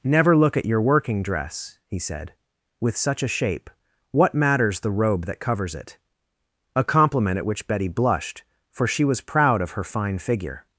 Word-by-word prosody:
"Never 160 +5 +5
look 155 -2 +4
at - - -1
your 110 +1 +1
working 125 -5 +2
dress," 90 -8 -6
he - - -7
said. - - -7 0.5
"With 115 -1 -1
such 140 -1 -1
a 135 - -1
shape, - - -3 0.4
what - - +4
matters 140 -10 +2
the 110 - -3
robe 100 -4 0
that - - -7
covers 100 -9 -3
it?", 75 - -15 0.8
a 130 - +3
compliment 135 -12 +3
at 95 - -5
which 105 0 -5
Betty 100 -3 -1
blushed, 85 - -1 0.3
for - - -2
she 150 - +1
was 135 -5 +1
proud 145 -8 +3
of 90 -3 -4
her 100 - -6
fine 100 -2 -4
figure. 105 -2 -5
110 Hz, 185 wpm, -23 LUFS, 100-140 Hz, 0.8 s, Never